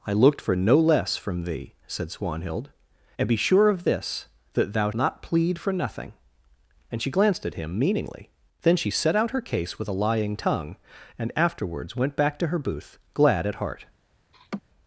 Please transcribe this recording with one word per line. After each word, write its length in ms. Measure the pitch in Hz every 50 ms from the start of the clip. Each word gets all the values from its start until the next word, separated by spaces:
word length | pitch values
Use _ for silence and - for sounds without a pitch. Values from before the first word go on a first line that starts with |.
| _
"I 60 | 107 101
looked 280 | 104 117 143 143 -
for 140 | - - 95
no 240 | 92 92 104 123 160
less 360 | 160 160 156 117 95 - -
from 280 | - - 104 87 87 85
thee," 320 | 87 80 67 69 - _ _ _
said 240 | - - - 90 80
Swanhild, 640 | - - 101 87 78 82 85 82 80 101 135 - _ _ _ _ _ _ _ _ _ -
"and 100 | 110 107
be 60 | 117
sure 340 | 107 - - 185 196 214 214
of 160 | 202 175 175
this, 440 | 156 110 82 - - - - - _ _ _ _ _ _
that 180 | 123 98 92
thou 200 | 107 113 104 104 101
not 280 | 113 131 180 - -
plead 360 | - - 165 170 165 175 180 -
for 160 | - 196 190
nothing," 400 | 180 147 - - - 64 - - _ _ _ _ _ _ _ _ _ _ _ _ _ _ _
and 120 | - 110
she 80 | - 143
glanced 340 | 131 185 208 214 185 - -
at 120 | 90 80
him 220 | - 80 78 87 104
meaningly. 520 | 131 180 220 156 80 - - 64 - _ _ _ _ _ _ _
Then 160 | - 165 175 170
she 120 | - 107
set 260 | - - - 160 175
out 160 | 208 233 226
her 100 | - 262
case 360 | 240 - - 92 85 - - -
with 100 | 107 104
a 120 | 98 95
lying 380 | 104 107 113 113 107 104 104 -
tongue, 380 | - 185 151 92 73 76 90 _ _ _ - - - - - -
and 140 | 117 117 -
afterwards 600 | 147 165 170 - - 107 87 85 71 67 - -
went 200 | 123 127 143 -
back 220 | - 147 147 - -
to 80 | 170
her 120 | 147 175 165
booth, 400 | 135 107 80 73 - - - - _ _
glad 340 | _ - 147 139 104 85 85
at 100 | 104 101
heart. 280 | - 104 78 60 - - - _ _ _ _ _ _ _ _ _ _ _ _ - 202 _ _ _ _ _